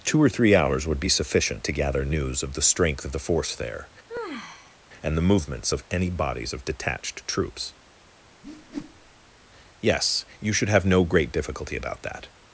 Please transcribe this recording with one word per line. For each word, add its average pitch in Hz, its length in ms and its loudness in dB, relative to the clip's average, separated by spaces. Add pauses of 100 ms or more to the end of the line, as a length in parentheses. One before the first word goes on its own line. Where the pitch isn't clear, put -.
Two - 180 4
or 143 80 8
three 107 260 6
hours 69 320 4
would 76 120 0
be 90 100 -2
sufficient - 540 0
to - 80 -2
gather 71 320 0
news 67 400 -2
of 69 100 -8
the 78 80 -4
strength 76 440 2
of 69 60 -6
the 78 80 -4
force 80 360 -2
there, - 340 -10 (1120)
and 76 140 -2
the 82 60 0
movements 78 500 0
of 73 200 -4
any 90 180 -2
bodies 67 420 -4
of - 140 -10
detached - 600 -6
troops." - 480 -6 (2000)
"Yes, - 460 0 (140)
you 107 120 -2
should 101 160 2
have 98 160 4
no 92 200 6
great 82 280 2
difficulty - 440 -6
about - 260 -8
that. - 260 -12 (260)